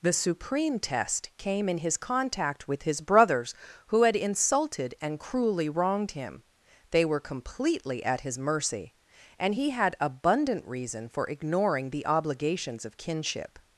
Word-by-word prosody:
The 175 +1 +3
supreme 250 - 0
test - - -1
came 200 -1 -1
in 175 -2 -1
his 165 -1 +1
contact 250 - -2
with 140 0 -4
his 155 -1 -1
brothers, 185 - +6 0.3
who 225 +1 +5
had 230 -2 +6
insulted 205 - +1
and 150 0 -5
cruelly 215 -11 0
wronged 190 +6 0
him. 135 -5 -10 0.5
They 165 0 +5
were 155 -2 0
completely 140 - -4
at 130 0 0
his 135 -3 -5
mercy 150 +2 -2 0.4
and 190 +3 +1
he 280 +6 0
had 200 -8 +2
abundant 175 - +1
reason 115 -2 -7
for - - -4
ignoring 155 -1 0
the 145 +1 -6
obligations 150 -4 -1
of 110 - -13
kinship. 160 -2 -5
165 Hz, 150 wpm, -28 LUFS, 145-205 Hz, 0.5 s, brothers